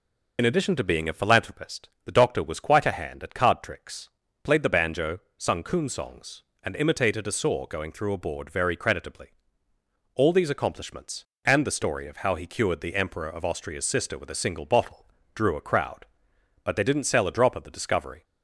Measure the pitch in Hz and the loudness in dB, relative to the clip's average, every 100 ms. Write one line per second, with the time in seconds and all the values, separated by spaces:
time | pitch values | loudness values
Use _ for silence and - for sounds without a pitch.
0 | _ _ _ - 120 175 190 156 92 82 | _ _ _ 0 2 4 2 0 2 0
1 | 78 - 101 113 - - - - - _ | 0 -2 6 6 4 -16 -14 -14 -16 _
2 | - 98 123 - 80 78 - 147 135 90 | 0 4 4 2 -4 -6 4 4 4 -4
3 | 71 67 80 - 120 90 - 73 - - | -10 -12 -16 2 4 4 -2 -16 -14 -16
4 | - _ _ _ - 156 113 87 82 80 | -16 _ _ _ 2 2 4 2 0 -2
5 | 78 85 _ _ - 92 - 180 143 - | -4 -6 _ _ -2 -2 -2 -2 -2 -6
6 | 64 60 - - _ _ 98 98 151 - | -10 -12 -18 -20 _ _ -10 -2 -2 2
7 | 117 107 104 - 156 78 65 82 78 - | 0 0 -4 -2 -2 -2 -6 -8 -8 -6
8 | 104 98 87 71 71 95 90 87 117 92 | -4 -4 -4 -8 -6 -2 0 0 0 0
9 | - - - _ _ _ _ _ _ _ | -4 -16 -20 _ _ _ _ _ _ _
10 | _ - 147 180 160 - 98 - - - | _ 2 4 4 0 -2 -4 -4 -12 -14
11 | - - - _ - 139 139 - 98 71 | -12 -14 -14 _ 2 4 4 0 -2 -4
12 | 71 - 98 87 87 - 104 80 85 95 | -8 -4 -2 -2 -4 0 0 2 -2 -2
13 | 95 92 80 82 85 82 - 71 - 127 | -2 -4 -8 -4 -4 -4 -6 -6 -2 -2
14 | - 71 - - 104 80 73 120 - - | -4 -10 -8 -6 -4 -6 2 2 2 -14
15 | _ _ _ - 107 73 - 107 78 - | _ _ _ 0 0 0 0 0 0 -10
16 | - _ _ _ _ _ - 90 104 147 | -20 _ _ _ _ _ -4 0 0 0
17 | 123 127 92 85 123 - - - - 92 | 2 2 2 4 2 2 -14 -12 -2 -2
18 | 65 65 _ _ | -2 -16 _ _